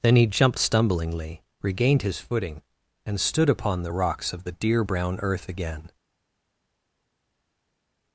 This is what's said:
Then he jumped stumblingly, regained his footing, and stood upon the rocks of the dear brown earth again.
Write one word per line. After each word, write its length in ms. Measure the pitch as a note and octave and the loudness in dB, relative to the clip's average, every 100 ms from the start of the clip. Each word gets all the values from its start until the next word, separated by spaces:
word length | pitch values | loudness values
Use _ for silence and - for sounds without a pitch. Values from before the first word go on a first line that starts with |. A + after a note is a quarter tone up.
Then 140 | A#2 | 8
he 100 | B2 | 6
jumped 340 | A2+ - C3 - | 6 4 2 2
stumblingly, 840 | - A2+ A2+ F2 E2 E2 D#2+ D#2+ _ _ | 0 2 2 0 -2 -6 -8 -12 _ _
regained 400 | G2+ F#2+ B2 C#3+ | -6 0 2 2
his 180 | G2+ F2 | 0 -6
footing, 420 | - A#2+ F2+ D2+ _ _ _ _ | -4 -4 -4 -10 _ _ _ _
and 140 | - G2+ | -6 -2
stood 300 | - - D#3 | -2 2 2
upon 340 | A#2+ G#2+ F2+ | 2 0 -2
the 100 | E2+ | -2
rocks 400 | F2+ F2+ D2+ - | 0 0 -2 -6
of 120 | F2 | -8
the 80 | F#2 | -10
dear 320 | E2+ A2 A#2 | -2 0 0
brown 360 | G2+ F2+ F2+ F2+ | 0 -2 -2 -2
earth 280 | G2 F#2 - | -2 -2 -4
again. 420 | F2+ E2 D#2 D#2 _ _ _ _ _ _ _ _ _ _ _ _ _ _ _ _ _ _ _ _ _ _ | -6 -6 -8 -14 _ _ _ _ _ _ _ _ _ _ _ _ _ _ _ _ _ _ _ _ _ _